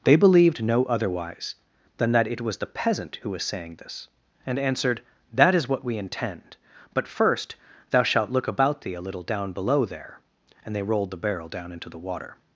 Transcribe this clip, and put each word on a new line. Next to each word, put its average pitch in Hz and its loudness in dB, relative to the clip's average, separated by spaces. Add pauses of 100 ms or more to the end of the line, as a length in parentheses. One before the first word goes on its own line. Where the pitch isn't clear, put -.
They 139 8
believed 175 6
no 117 2
otherwise 92 -4 (420)
than 117 2
that 113 4
it 117 -6
was 117 -4
the - -4
peasant 123 -4
who - -6
was 92 -6
saying 85 -8
this, - -16 (400)
and 127 -2
answered, 131 -2 (280)
"That 151 6
is 147 0
what 135 -2
we 117 -4
intend, 95 -8 (380)
but - -2
first - 0 (360)
thou 127 6
shalt 107 0
look 127 0
about 135 0
thee 92 -8
a 87 -8
little 92 -8
down 98 -4
below 110 0
there," 76 -14 (460)
and 107 -6
they 104 -2
rolled 101 -2
the 90 -8
barrel 87 -4
down 87 -10
into 85 -12
the 82 -14
water. 90 -10 (180)